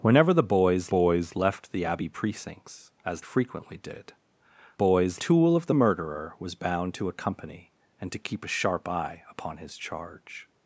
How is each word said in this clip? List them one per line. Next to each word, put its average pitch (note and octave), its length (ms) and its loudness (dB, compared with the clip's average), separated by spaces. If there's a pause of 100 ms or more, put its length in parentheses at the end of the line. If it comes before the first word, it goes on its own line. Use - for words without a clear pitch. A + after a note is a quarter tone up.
Whenever D3+ 320 6
the C3 180 2
boys F#2 420 4
boys F2 440 2
left F#2+ 360 -2
the F2 140 -4
abbey E2+ 200 -4
precincts, - 840 -10 (120)
as E2+ 200 -8
frequently - 560 -4
did, - 360 -16 (680)
boys F#2 420 2
tool E3+ 380 4
of E3+ 120 0
the - 80 2
murderer E2 640 0
was F2+ 160 -8
bound F2+ 400 -4
to G2+ 120 -4
accompany - 680 -8 (260)
and F#2+ 120 -10
to - 60 -10
keep - 260 -10
a - 120 -8
sharp F2+ 340 -2
eye E2+ 400 -6
upon - 280 -12
his D#2+ 200 -16
charge. - 720 -14 (160)